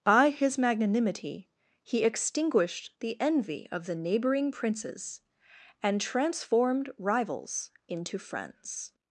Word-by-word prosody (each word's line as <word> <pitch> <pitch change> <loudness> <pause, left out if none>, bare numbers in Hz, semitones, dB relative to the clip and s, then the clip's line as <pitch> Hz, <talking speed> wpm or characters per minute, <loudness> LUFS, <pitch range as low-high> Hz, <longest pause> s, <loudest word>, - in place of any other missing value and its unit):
By 245 +9 +8
his 275 -1 +1
magnanimity 220 -5 +1 0.3
he 235 -3 0
extinguished 225 - +1
the 230 0 -5
envy 265 - 0
of 175 -1 -6
the 175 -2 -4
neighboring 250 +12 +1
princes 230 -2 -5 0.6
and 205 0 +2
transformed 260 -1 +2
rivals 210 +4 -1 0.2
into 175 +3 -5
friends. 195 - -8
230 Hz, 105 wpm, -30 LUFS, 200-265 Hz, 0.6 s, By